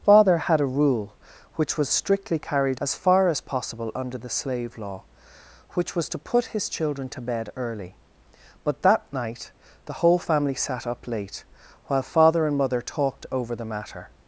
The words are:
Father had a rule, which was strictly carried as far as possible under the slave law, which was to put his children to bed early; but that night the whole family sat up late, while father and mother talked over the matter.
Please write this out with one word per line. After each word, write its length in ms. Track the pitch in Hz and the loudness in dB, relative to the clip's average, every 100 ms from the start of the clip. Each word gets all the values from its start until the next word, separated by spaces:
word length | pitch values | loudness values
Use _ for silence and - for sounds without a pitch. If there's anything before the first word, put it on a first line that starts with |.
Father 360 | - 208 196 170 | 8 8 8 2
had 200 | - 156 | 2 2
a 140 | 139 | 2
rule, 420 | 131 147 120 104 _ - - - | 2 2 2 -2 _ -20 -20 -12
which 220 | - 156 - | -4 -2 0
was 100 | 143 | 0
strictly 520 | - - 196 - 160 | -2 0 -2 0 -4
carried 420 | - 143 135 131 | -2 0 0 -2
as 140 | 143 | -4
far 340 | - 185 190 185 | 0 4 4 4
as 100 | 151 | 0
possible 540 | - 131 - 113 113 | -4 -6 -6 -8 -6
under 240 | - 131 127 | -6 -8 -8
the 100 | 120 | -8
slave 480 | - 139 127 117 113 | -6 -4 -4 -6 -8
law, 280 | 101 95 - _ - - - - _ | -8 -10 -14 _ -20 -20 -20 -20 _
which 240 | - 170 | -4 -2
was 140 | 175 156 | -4 -4
to 100 | 151 | -8
put 280 | - 240 - | -2 -2 0
his 220 | 214 - | -8 -6
children 400 | - 156 139 131 | -4 -4 -4 -8
to 120 | - | -8
bed 280 | 120 117 113 | -4 -4 -6
early; 420 | - 120 110 90 - _ _ _ _ - - | -6 -6 -6 -10 -14 _ _ _ _ -20 -6
but 180 | 151 143 | -6 2
that 300 | 185 220 - | 4 4 0
night 400 | 139 117 120 - _ - - | -6 -6 -8 -16 _ -20 -20
the 180 | - - | -14 2
whole 160 | 170 175 | 4 4
family 360 | - 151 143 | 2 0 0
sat 300 | 131 - 123 | -2 -6 -6
up 220 | 123 120 - | -6 -6 -4
late, 380 | 113 101 - - - - - | -6 -6 -12 -18 -20 -20 -20
while 180 | - 135 | -2 -2
father 440 | - 165 160 165 156 | 0 6 6 6 0
and 100 | 143 | 0
mother 240 | 135 123 | 0 -2
talked 460 | - - 139 - - | -4 -2 -2 -2 -6
over 240 | 131 117 | -6 -4
the 100 | 117 | -6
matter. 460 | 113 107 104 90 101 _ | -6 -8 -8 -14 -16 _